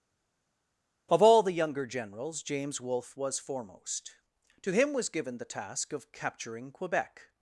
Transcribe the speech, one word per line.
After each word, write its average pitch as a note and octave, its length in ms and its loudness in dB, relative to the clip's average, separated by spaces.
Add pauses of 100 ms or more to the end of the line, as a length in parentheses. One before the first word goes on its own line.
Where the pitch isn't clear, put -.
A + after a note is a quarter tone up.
(1120)
Of E3+ 120 8
all A3+ 180 10
the F#3 100 0
younger D3 360 -2
generals A#2+ 560 -8
James C#3+ 360 -4
Wolfe B2 380 -4
was C3+ 240 -4
foremost. - 760 -10 (460)
To F#3 120 -2
him C#4 180 4
was B3+ 160 -2
given B2+ 300 -6
the A#2 80 -10
task A#2 480 -8
of - 180 -10
capturing B2 580 -8
Quebec. F3 600 -4 (120)